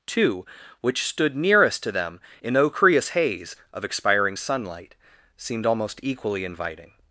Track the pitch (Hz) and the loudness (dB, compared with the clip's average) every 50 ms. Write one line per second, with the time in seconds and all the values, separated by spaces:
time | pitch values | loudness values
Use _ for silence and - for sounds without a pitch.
0 | _ - - 226 220 139 98 92 - - - - - - - _ - 123 127 - | _ -4 0 2 2 2 2 -2 -8 -14 -20 -20 -20 -20 -16 _ -4 -2 -2 -2
1 | - - - - 156 151 131 139 160 196 208 208 180 113 - - - 117 98 95 | -6 -4 -2 0 0 0 0 0 2 4 6 6 6 4 2 -2 -6 -4 -4 -2
2 | 87 85 85 - - - - - - 113 127 135 143 151 - - 196 185 170 135 | -4 -4 -8 -14 -20 -20 -20 -10 -6 0 2 2 2 2 2 4 4 6 6 4
3 | - - - 175 165 131 98 87 90 - - _ _ _ - 98 101 98 - - | 2 2 0 0 0 0 -2 -4 -10 -14 -16 _ _ _ -10 -8 -8 -6 -6 -2
4 | - 104 101 101 101 98 98 - - - 135 131 110 90 82 85 92 _ - _ | 2 4 4 4 2 0 -2 -6 -6 -4 -4 -4 -4 -8 -10 -12 -14 _ -20 _
5 | _ - - _ _ _ _ _ - - 120 113 110 113 113 113 107 104 - - | _ -20 -20 _ _ _ _ _ -8 -6 -6 0 2 0 2 2 -2 -6 -6 -6
6 | - 135 131 - - 107 101 95 95 90 85 82 85 85 80 85 82 - _ _ | -6 -6 -6 -4 -4 -4 -2 -2 -4 -8 -8 -6 -8 -8 -8 -10 -18 -20 _ _
7 | _ _ | _ _